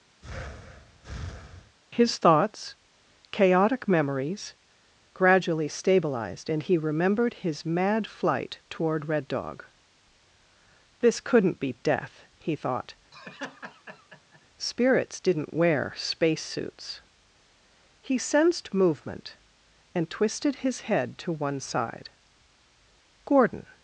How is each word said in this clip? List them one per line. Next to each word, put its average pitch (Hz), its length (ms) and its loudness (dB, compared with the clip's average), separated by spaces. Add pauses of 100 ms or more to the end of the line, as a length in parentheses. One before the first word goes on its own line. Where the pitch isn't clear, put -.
(2000)
His 233 220 2
thoughts, 165 560 4 (560)
chaotic 190 580 4
memories, 147 680 -2 (580)
gradually 180 540 4
stabilized 139 800 0
and 156 140 -2
he 180 160 2
remembered 185 540 0
his 156 320 -6
mad 190 420 0
flight - 540 -4 (100)
toward 156 380 -4
Red 151 180 -2
Dog. 82 380 -8 (1400)
This 233 180 4
couldn't 190 400 2
be 131 240 -4
death, - 440 -2 (120)
he 160 160 -4
thought. 131 420 -6 (1600)
Spirits - 600 0
didn't 151 340 -2
wear 160 440 2
space - 440 -2
suits. - 600 -12 (960)
He - 180 -4
sensed 320 560 0
movement 175 640 -2 (580)
and 165 160 -2
twisted 254 460 -2
his - 260 -4
head 139 360 -2
to - 160 -6
one 143 260 -4
side. 120 520 -6 (1120)
Gordon 262 400 2 (180)